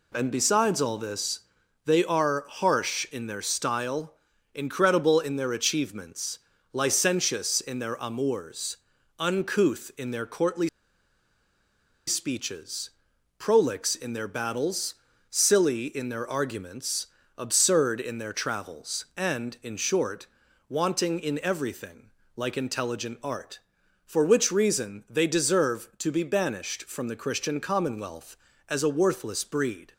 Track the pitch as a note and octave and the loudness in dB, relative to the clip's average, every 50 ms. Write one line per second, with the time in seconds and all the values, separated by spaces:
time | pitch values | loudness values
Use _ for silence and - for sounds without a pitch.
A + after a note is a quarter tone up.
0 | _ _ - A#2+ B2+ C3 B2 B2+ A#2 - G#3 G#3+ A3+ A3 F3+ C#3+ C#3+ A#2 A2+ G#2+ | _ _ -4 -2 -2 0 0 0 2 4 4 4 4 2 2 0 0 -2 -2 -4
1 | A2+ G#2 G#2 G2+ - - - - _ _ _ _ _ _ _ _ _ D3+ D#3 E3 | -6 -6 -6 -6 -4 -6 -6 -8 _ _ _ _ _ _ _ _ _ 4 4 4
2 | F3+ E3+ E3+ D#3+ D#3 D3 C#3+ C#3+ - - - - G3 F#3+ D3+ A#2 G2 - - - | 4 4 2 2 4 2 2 -2 -4 -8 -6 2 4 4 4 4 2 0 -4 -4
3 | - - - B2 A#2 A2 G#2 G2+ - - - - - C3 A#2+ A#2+ B2 B2 C3+ D#3 | -6 -6 -6 -8 -6 -6 -6 -6 -4 -4 -2 0 0 0 0 0 -2 -2 -4 -4
4 | D#3 D#3 _ _ _ _ _ _ _ _ _ - C#3+ C3+ - - F#3+ F#3 F3+ F3 | -6 -8 _ _ _ _ _ _ _ _ _ -8 -6 -6 2 4 6 6 6 6
5 | C#3+ D#3 D#3 E3 D#3 C#3+ C#3 C#3 C3+ B2+ A#2+ A2 - - - D#3 C#3 F#2+ G2 G#2 | 6 6 6 6 4 2 -2 -2 -2 -2 -2 0 0 0 0 0 -2 -2 -6 -12
6 | F2 E2 E2+ - - - - - _ _ _ _ _ _ - B2+ C3+ C3+ - - | -14 -12 -10 -8 -8 -8 -8 -12 _ _ _ _ _ _ -2 0 0 2 2 4
7 | - F#3 F3+ F3+ E3+ - C3 G#2 F#2 - - - - - B2+ B2+ A#2+ A2+ A#2+ - | 4 2 2 2 0 0 -2 -2 -2 -2 -2 -2 -4 -4 -6 -6 -4 -4 -4 -6
8 | B2 A#2 A#2 A#2+ C#3 C#3 B2 G2+ E2+ D#2+ D2+ - - - - _ _ _ _ _ | -6 -6 -4 -2 -2 -2 -2 -4 -6 -10 -12 -10 -10 -10 -10 _ _ _ _ _
9 | _ _ _ - D#3+ F3 F#3 F#3+ F#3 F#3 - G#3 G3 D3 A2 - - - - - | _ _ _ -4 -2 0 0 0 -2 0 4 4 4 4 4 0 -10 -16 -12 -10
10 | C3 B2 A#2+ A#2 A#2 A2+ - - E3+ F3 F3 F3 F3 E3 _ _ _ _ _ _ | -8 -6 -4 -6 -6 -8 -2 0 0 0 2 0 -2 -2 _ _ _ _ _ _
11 | _ _ _ _ _ _ _ _ _ _ _ _ _ _ _ _ _ _ _ _ | _ _ _ _ _ _ _ _ _ _ _ _ _ _ _ _ _ _ _ _
12 | _ - - - - D3 B2+ A2 - - G2 E2 D2 - - - - - _ _ | _ -4 -4 -4 -2 -4 -4 -4 -4 -8 -10 -10 -12 -10 -10 -8 -10 -10 _ _
13 | _ _ _ _ _ _ _ _ - - G#3+ A3+ E3+ B2 G2+ F2+ - - - - | _ _ _ _ _ _ _ _ 0 6 6 6 6 4 -2 -2 -2 -2 -2 -2
14 | B2 A#2+ A#2 A2+ A2 G2+ - A#2+ A#2 A#2 A#2 B2 C#3 F3+ F#3+ - - - - _ | -4 -6 -6 -4 -6 -6 -4 -4 -2 -2 0 0 -2 0 -2 -2 -6 -6 -8 _
15 | _ _ _ _ _ _ - - - - G3+ G3+ F3+ D3+ B2 A2+ A#2 D3 - C#3 | _ _ _ _ _ _ 0 2 4 6 6 6 6 4 2 0 -4 -6 -6 -6
16 | B2+ B2 A#2 A2+ B2 - C3 C#3 C#3+ C3 A2+ G#2 F#2 F2 F2+ B2+ - - - - | -6 -4 -6 -6 -6 -4 -2 -2 -2 -2 -4 -8 -10 -10 -12 -8 -6 -4 -4 -4
17 | - _ _ _ _ _ _ - B2 A#2 - - - - F#3 E3 C#3+ B2 A2+ A#2 | -6 _ _ _ _ _ _ -12 -4 0 4 4 4 6 6 4 4 2 0 -4
18 | A#2+ A#2+ A#2 A2+ A2 G#2+ G#2 - - C3+ A2+ G#2 G2 F#2 E2 D2+ D#2 - - - | -6 -8 -8 -6 -8 -6 -6 -4 -4 -2 -4 -4 -6 -10 -14 -14 -10 -8 -8 -8
19 | - _ _ - F#3 F#3 D3 A#2+ A#2 A#2+ A#2 - - A#2+ G#2+ G2+ - - F#3+ F#3 | -8 _ _ -2 -2 0 0 -2 -4 -8 -10 -10 -12 -10 -6 -4 -2 0 2 2
20 | C#3 G2 G2+ G2+ - _ _ _ _ _ _ _ _ _ B2+ D3+ E3+ F#3 F#3 - | 0 0 -4 -10 -14 _ _ _ _ _ _ _ _ _ -2 0 0 2 2 0
21 | F3+ E3+ E3 F3 D#3 D3+ C#3+ D3 - F3+ F#3+ D#3+ C#3+ A2+ G2 - - F2+ E2+ - | 0 0 0 -2 -2 -4 -4 -2 0 -2 -2 0 -2 -6 -6 -8 -14 -16 -16 -20
22 | - _ _ _ _ _ _ A#2+ A#2+ B2+ B2 C#3 C3 B2+ - C#3 B2+ A#2+ A#2+ A2 | -20 _ _ _ _ _ _ -6 -6 -4 -2 -4 -4 -2 -2 -2 -2 -2 -4 -4
23 | A#2 A#2 A#2 - - C#3+ B2+ F#2+ - _ - - _ _ _ _ _ _ _ _ | -6 -8 -8 -8 -8 -6 -6 -6 -8 _ -20 -20 _ _ _ _ _ _ _ _
24 | _ _ - E3 D3+ E3 - E3 - - F3 G3 G#3+ G#3 D#3+ C3 A2+ G2+ G2+ G#2 | _ _ 2 4 6 8 6 6 6 2 4 4 4 4 2 0 -2 -6 -8 -14
25 | - _ A#2 D3+ E3 D#3+ D3+ E3+ D3 C#3 F#3 F#3 D#3 B2+ A#2 G#2+ - - _ _ | -16 _ 2 2 2 4 4 2 2 4 4 4 4 4 2 -2 -6 -18 _ _
26 | - D#3 C#3+ E3+ E3+ C#3+ G3+ G3 F#3+ D3 A2 F#2 F2 - - - - - - - | -4 -2 0 0 0 2 0 2 2 0 -2 -4 -8 -8 -10 -10 -10 -12 -8 -6
27 | B2 A#2 A2+ A2+ - C#3 A#2+ - - D#3 D3+ C#3+ - - G3 G3 F3+ D3 A2+ G#2+ | -6 -6 -6 -4 -4 -4 -4 -2 -4 -4 -4 -4 -2 0 0 0 0 0 -2 -4
28 | G#2 F2+ E2 E2 - - - _ _ _ _ _ _ - D3+ C#3 D3 D3+ C#3 D3 | -8 -10 -10 -14 -16 -18 -20 _ _ _ _ _ _ -4 -2 0 0 0 2 4
29 | F#3 F#3+ - - - A2 G2 - - _ - D3 C#3+ B2+ G2+ F2 - - _ | 2 2 2 0 -6 -6 -6 -6 -6 _ -2 0 0 0 -2 -6 -14 -20 _